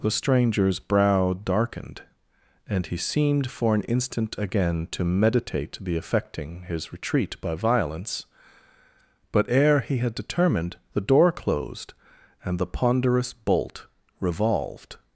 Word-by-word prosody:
The 110 Hz, -, 0 dB
stranger's 110 Hz, -7 st, +2 dB
brow 100 Hz, -2 st, +3 dB
darkened, 105 Hz, +5 st, -3 dB, 0.7 s
and 95 Hz, -4 st, -2 dB
he 85 Hz, -, -5 dB
seemed 145 Hz, -, +1 dB
for 115 Hz, -2 st, +1 dB
an 105 Hz, -, 0 dB
instant 120 Hz, -2 st, -2 dB
again 90 Hz, -5 st, -1 dB
to -, -, -3 dB
meditate 110 Hz, +7 st, +1 dB
the 90 Hz, -3 st, -3 dB
effecting 85 Hz, +1 st, -4 dB
his 85 Hz, -2 st, -6 dB
retreat -, -, -2 dB
by 85 Hz, -, -4 dB
violence; 95 Hz, -2 st, -1 dB, 1.1 s
but 105 Hz, -, +2 dB
ere 145 Hz, +3 st, +5 dB
he 135 Hz, +1 st, -2 dB
had 120 Hz, -2 st, -2 dB
determined, 95 Hz, -, 0 dB, 0.2 s
the 105 Hz, -, 0 dB
door 140 Hz, -, +6 dB
closed, 75 Hz, -, -4 dB, 0.5 s
and 90 Hz, -1 st, -2 dB
the 90 Hz, -, 0 dB
ponderous 125 Hz, +4 st, +1 dB
bolt 115 Hz, -, -2 dB, 0.3 s
revolved. 105 Hz, +6 st, -2 dB
105 Hz, 125 wpm, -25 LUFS, 90-125 Hz, 1.1 s, door